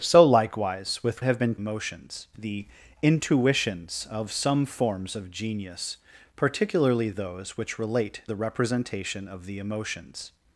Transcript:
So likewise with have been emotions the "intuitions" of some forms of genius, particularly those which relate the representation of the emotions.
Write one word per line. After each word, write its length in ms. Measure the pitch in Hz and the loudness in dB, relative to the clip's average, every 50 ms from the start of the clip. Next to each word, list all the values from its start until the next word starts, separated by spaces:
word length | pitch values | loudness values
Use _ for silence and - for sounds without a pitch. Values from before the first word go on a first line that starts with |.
So 220 | - - - 170 170 | 0 8 10 10 10
likewise 760 | 147 123 113 110 110 - 113 104 95 92 95 98 - - - - | 10 8 6 4 2 -2 -2 -2 -2 -4 -4 -6 -8 -8 -2 -2
with 200 | 120 113 - 127 | -4 -4 0 0
have 160 | 131 123 | 0 2
been 200 | 110 123 117 110 | 2 2 0 0
emotions 720 | - 101 107 107 107 - - 90 87 - - - - - _ _ | -2 -4 -6 -6 -6 -6 -8 -10 -12 -16 -16 -16 -16 -16 _ _
the 300 | - 107 107 104 101 101 - - - - - - _ | -10 -8 -6 -6 -6 -8 -12 -20 -20 -20 -20 -6 _
"intuitions" 1040 | - 151 160 156 - - 156 135 120 135 135 - - 113 95 87 82 80 - - - - | 4 4 4 4 4 2 4 6 6 4 4 4 0 -2 -4 -6 -10 -10 -10 -10 -10 -8
of 200 | 113 107 113 101 | -6 -6 -6 -6
some 360 | - - - 139 143 143 143 | -6 -2 0 0 2 2 0
forms 500 | 135 - - 131 113 98 95 95 92 - | -2 0 -2 0 0 0 -4 -6 -8 -8
of 140 | 110 95 90 | -10 -10 -10
genius, 680 | 87 90 107 113 107 107 98 92 87 - - - - _ _ _ - - - _ _ | -8 -6 -6 -4 -4 -6 -8 -10 -10 -10 -10 -10 -10 _ _ _ -20 -20 -20 _ _
particularly 720 | - 151 139 - - 220 202 - 175 143 127 123 117 117 107 | 0 0 0 2 0 -2 2 4 4 4 4 4 4 0 -2
those 480 | 92 101 98 90 90 92 98 - - | -2 -4 -6 -6 -8 -10 -12 -10 -8
which 220 | - 110 - - - | -8 -8 -8 -6 -6
relate 420 | 113 107 113 123 110 101 - - _ | -4 0 0 0 0 -2 -6 -12 _
the 100 | - 110 | -8 -4
representation 920 | 98 110 110 - - 123 113 123 123 120 - - 98 92 - - 101 98 | -4 -4 -4 0 0 0 2 2 -2 -2 -2 -6 -6 -6 -6 -6 -8 -8
of 180 | 98 95 90 87 | -10 -12 -12 -10
the 140 | 95 101 98 | -8 -8 -6
emotions. 720 | 98 104 107 107 107 - - 87 80 67 71 - - - _ _ _ _ _ | -6 -4 -4 -4 -4 -6 -8 -10 -12 -16 -14 -14 -14 -16 _ _ _ _ _